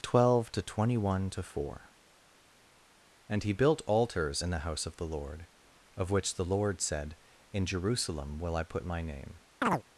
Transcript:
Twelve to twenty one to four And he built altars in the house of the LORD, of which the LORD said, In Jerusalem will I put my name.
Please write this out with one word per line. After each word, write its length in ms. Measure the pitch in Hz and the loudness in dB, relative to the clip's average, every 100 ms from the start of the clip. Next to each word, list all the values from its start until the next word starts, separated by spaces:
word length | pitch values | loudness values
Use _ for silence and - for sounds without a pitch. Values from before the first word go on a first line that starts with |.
Twelve 500 | - 123 123 123 113 | 4 6 8 6 2
to 80 | - | -4
twenty 460 | - - 110 120 98 | -4 0 2 4 2
one 220 | 95 95 | 2 0
to 120 | - | -4
four 500 | 87 - 71 60 - - - - - - - - - - - - - - - | -6 -4 -4 -8 -16 -20 -20 -20 -20 -20 -20 -20 -20 -20 -20 -20 -20 -20 -4
And 140 | 104 | -2
he 100 | 104 | 0
built 280 | 98 139 156 | 4 4 4
altars 580 | - 107 117 92 76 71 | 2 2 2 0 -2 0
in 80 | 90 | -2
the 160 | 87 80 | -2 -2
house 200 | 76 82 | -4 -6
of 100 | - | -6
the 100 | 82 | -6
LORD, 400 | 78 71 80 85 - - - - - | -4 -6 -12 -14 -20 -20 -20 -18 -6
of 140 | 92 | 0
which 260 | 98 - - | 0 0 -4
the 100 | 90 | 0
LORD 360 | 98 104 92 | 2 0 -2
said, 340 | - 78 73 78 - - - | -4 -4 -6 -10 -20 -20 -6
In 140 | 104 92 | -2 0
Jerusalem 760 | 95 95 123 - 78 71 76 | 0 0 0 -2 -4 -6 -4
will 160 | 85 82 | -2 -2
I 80 | |
put 220 | 82 - 90 | -2 -6 -4
my 160 | 85 | -4
name. 380 | 82 69 - - - - - 160 - | -4 -8 -12 -16 -20 -4 -2 -2 -4